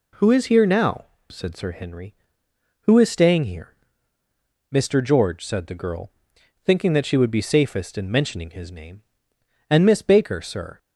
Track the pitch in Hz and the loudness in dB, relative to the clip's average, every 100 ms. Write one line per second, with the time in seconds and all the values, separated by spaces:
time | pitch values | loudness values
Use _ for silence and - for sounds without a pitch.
0 | _ _ 208 262 - 226 208 196 165 - | _ _ 2 2 4 4 4 2 0 -4
1 | _ _ _ - 90 - 92 87 90 85 | _ _ _ -10 -10 -8 -10 -10 -14 -14
2 | 95 _ _ _ _ _ _ _ - 226 | -16 _ _ _ _ _ _ _ 4 4
3 | 220 - 170 175 123 87 - _ _ _ | 4 4 2 2 -2 -8 -14 _ _ _
4 | _ _ _ _ _ _ _ 139 - 139 | _ _ _ _ _ _ _ -4 0 -2
5 | 123 143 95 87 - 104 85 87 90 85 | 2 2 2 -2 -8 -8 -8 -10 -8 -8
6 | 90 _ _ _ _ _ - 185 190 147 | -12 _ _ _ _ _ -2 0 2 0
7 | 135 139 120 110 - 151 139 101 - - | 0 0 2 0 0 0 0 -4 -8 -10
8 | 95 123 147 90 82 85 87 87 80 101 | -4 -2 -4 -8 -12 -12 -14 -16 -18 -20
9 | _ _ _ _ _ _ _ 156 196 208 | _ _ _ _ _ _ _ 4 4 2
10 | - 202 - 90 - 101 82 - _ | 4 2 2 -10 -8 -12 -12 -16 _